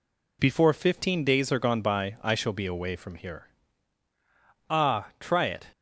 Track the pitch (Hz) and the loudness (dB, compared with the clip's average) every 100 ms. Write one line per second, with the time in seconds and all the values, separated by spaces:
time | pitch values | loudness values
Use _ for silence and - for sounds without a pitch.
0 | _ _ _ _ 135 - 160 147 180 - | _ _ _ _ 0 6 4 4 -2 0
1 | - 180 139 135 135 131 120 117 107 101 | -2 0 2 2 2 0 0 0 0 -2
2 | 98 110 110 110 120 104 95 87 90 90 | -4 -4 -2 0 -2 -4 -4 -4 -6 -6
3 | - 82 78 - - _ _ _ _ _ | -10 -12 -12 -14 -16 _ _ _ _ _
4 | _ _ _ _ _ _ _ 160 147 110 | _ _ _ _ _ _ _ 2 2 0
5 | - _ - 175 127 87 - _ | -4 _ -2 0 0 -4 -14 _